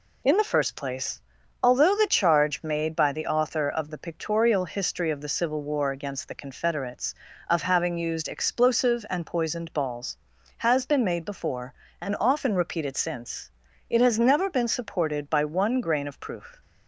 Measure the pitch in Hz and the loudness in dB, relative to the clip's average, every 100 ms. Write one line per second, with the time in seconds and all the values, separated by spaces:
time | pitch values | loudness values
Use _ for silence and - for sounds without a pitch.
0 | _ _ 254 370 403 165 135 - 139 131 | _ _ 2 2 2 0 0 -4 -6 -6
1 | - - _ _ _ _ 240 254 330 403 | -8 -10 _ _ _ _ 2 6 4 4
2 | 415 - 185 151 151 - 160 151 156 160 | 2 2 4 4 2 -2 -4 -2 -2 0
3 | 147 143 156 156 156 160 143 - 151 156 | 0 0 -2 0 0 -2 -2 -2 -6 -8
4 | 175 - - 214 233 202 180 202 185 - | -10 -10 -2 2 4 2 0 -4 -4 -2
5 | 165 143 147 - 165 151 143 151 139 135 | -2 -2 -4 -4 -2 -2 -2 0 -2 -2
6 | 139 139 - - 139 - 170 156 127 123 | -6 -6 -10 -10 -10 -2 -2 -2 -6 -6
7 | - - - - - 165 175 180 175 170 | -10 -10 -20 -20 -2 0 2 2 2 0
8 | 165 165 - - - - 247 240 254 240 | -2 -2 -6 -6 -6 4 4 4 0 0
9 | 214 175 165 175 160 170 165 151 135 120 | -2 -6 -2 -2 -2 -2 -2 -2 -2 -4
10 | 127 - _ _ - - 226 254 - 285 | -10 -14 _ _ -20 -2 2 2 2 2
11 | 208 175 165 196 160 123 127 - - _ | 2 0 -4 -4 -4 -4 -6 -12 -20 _
12 | 185 202 220 294 247 190 165 170 147 - | -6 0 2 2 2 0 0 -2 -4 -4
13 | - 131 120 - - _ _ _ _ 233 | -4 -6 -8 -12 -14 _ _ _ _ 4
14 | 247 220 233 294 381 254 240 - 220 - | 4 4 4 4 2 0 0 -4 -4 -2
15 | 156 147 143 151 151 170 208 254 175 151 | 0 0 0 0 2 0 0 0 0 0
16 | 143 - - 113 - - _ _ | -2 -8 -8 -8 -10 -20 _ _